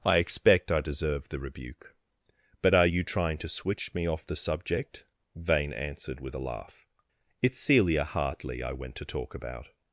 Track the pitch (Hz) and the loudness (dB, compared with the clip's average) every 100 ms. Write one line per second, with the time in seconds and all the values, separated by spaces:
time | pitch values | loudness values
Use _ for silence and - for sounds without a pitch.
0 | 92 90 87 - 110 92 - 80 76 71 | 4 2 2 4 6 6 4 -2 0 -2
1 | 78 71 - 69 67 62 62 - - _ | -2 -2 -4 -8 -8 -8 -12 -14 -20 _
2 | _ _ _ _ _ _ 92 92 87 87 | _ _ _ _ _ _ 4 6 6 2
3 | 87 95 82 78 85 - 95 - - 87 | 0 -2 -2 -2 -6 -4 -4 -4 -4 -4
4 | 85 80 - - - 78 - 85 - - | -2 -2 -4 -4 -2 -4 -2 -4 -4 -14
5 | _ _ _ 85 85 78 73 57 73 71 | _ _ _ -8 2 2 2 -4 -6 -6
6 | - 65 65 65 65 57 - - _ _ | -8 -8 -6 -6 -6 -8 -10 -20 _ _
7 | _ _ _ _ 127 - - 135 90 76 | _ _ _ _ -2 0 4 4 6 2
8 | 73 90 69 67 - 62 64 65 65 - | 0 -2 -2 -4 -8 -6 -6 -6 -8 -10
9 | 71 73 62 - 60 62 - _ _ | -8 -6 -6 -8 -8 -10 -14 _ _